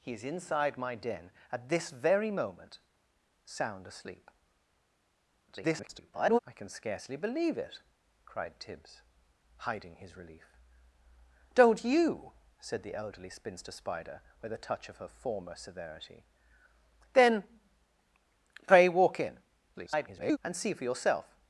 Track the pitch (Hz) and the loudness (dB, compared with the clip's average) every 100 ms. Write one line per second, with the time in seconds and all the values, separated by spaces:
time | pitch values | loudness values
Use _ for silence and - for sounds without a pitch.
0 | - 113 131 175 170 156 147 127 127 120 | -8 -8 -6 -6 -2 0 0 0 -6 -4
1 | 120 92 90 - - 120 123 170 165 127 | -6 -6 -10 -20 -12 -12 -2 -2 -2 0
2 | 147 196 220 196 110 87 - - _ _ | 4 4 2 -2 -4 -6 -18 -20 _ _
3 | _ _ _ _ - - 127 95 92 - | _ _ _ _ -18 -4 -4 -4 -14 -14
4 | 95 90 - _ _ _ _ _ _ _ | -16 -16 -20 _ _ _ _ _ _ _
5 | _ _ _ _ _ - 123 151 - - | _ _ _ _ _ -4 -2 -2 -6 -18
6 | - - 131 233 - - 98 - 110 98 | -14 -2 2 2 0 -16 -14 -10 -8 -8
7 | - 135 208 277 339 - 69 - _ _ | -8 -6 -4 -2 -2 -2 -8 -12 _ _
8 | _ _ - 110 85 - - 78 - - | _ _ -12 -8 -8 -10 -16 -16 -18 -20
9 | _ _ _ _ _ - - 110 87 85 | _ _ _ _ _ -10 -8 -8 -10 -18
10 | 92 92 87 80 - - - - - _ | -18 -16 -18 -20 -20 -20 -20 -20 -20 _
11 | - - - _ - - 240 220 233 302 | -20 -20 -20 _ 0 8 8 8 2 4
12 | 330 117 - - _ _ - 113 104 - | 4 0 -10 -20 _ _ -8 -6 -6 -8
13 | 107 90 92 - 110 92 - - - 85 | -8 -10 -16 -10 -10 -10 -14 -10 -8 -8
14 | 80 76 - _ 113 110 - 110 - 101 | -8 -16 -18 _ -10 -10 -6 -8 -8 -14
15 | 92 - 131 104 87 82 - 90 82 78 | -16 -10 -6 -6 -8 -14 -14 -12 -12 -12
16 | - 82 _ _ _ _ _ _ _ _ | -16 -20 _ _ _ _ _ _ _ _
17 | _ 262 240 220 - - _ _ _ _ | _ 6 8 6 -4 -20 _ _ _ _
18 | _ _ _ _ _ - - 185 180 170 | _ _ _ _ _ -20 8 10 10 6
19 | 185 - 113 71 _ _ _ - - 151 | 4 4 -6 -6 _ _ _ -14 -4 -2
20 | - 98 - 302 170 175 220 165 123 127 | -4 -6 -2 -2 -2 -4 -4 -2 -4 0
21 | 208 95 - _ | 0 0 -4 _